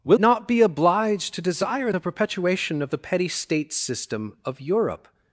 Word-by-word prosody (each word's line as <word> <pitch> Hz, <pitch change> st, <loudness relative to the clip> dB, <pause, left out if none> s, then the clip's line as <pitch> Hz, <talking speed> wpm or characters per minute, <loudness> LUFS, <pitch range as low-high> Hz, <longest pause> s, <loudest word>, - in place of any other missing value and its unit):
Will -, -, +6 dB
not 235 Hz, +1 st, +4 dB
be 240 Hz, -1 st, +3 dB
obliged 200 Hz, +1 st, +3 dB
to 185 Hz, -, -6 dB
desire 195 Hz, +7 st, -1 dB
the 185 Hz, -3 st, -1 dB
perpetuation 180 Hz, -3 st, -1 dB
of 140 Hz, -, -3 dB
the 155 Hz, -, -3 dB
petty 180 Hz, -1 st, -2 dB
state 155 Hz, -2 st, -2 dB
system 115 Hz, -7 st, -4 dB
of 130 Hz, +1 st, -7 dB
Europe? 190 Hz, +11 st, -1 dB
180 Hz, 170 wpm, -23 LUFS, 155-215 Hz, -, Will